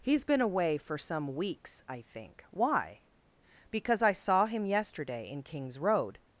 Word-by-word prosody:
"He's 285 +1 +3
been 285 -2 +3
away 180 -9 +1
for 150 +1 -6
some 145 -2 -3
weeks, 180 +5 -5
I 130 -2 -10
think. 110 -1 -17
Why?" - - 0 0.7
"Because 220 +1 +1
I 215 -2 +6
saw 190 +1 +5
him 220 -2 -3
yesterday 155 - -2
in 140 0 -9
King's 135 -3 -10
Road. 205 +9 +1
180 Hz, 160 wpm, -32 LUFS, 140-215 Hz, 0.7 s, I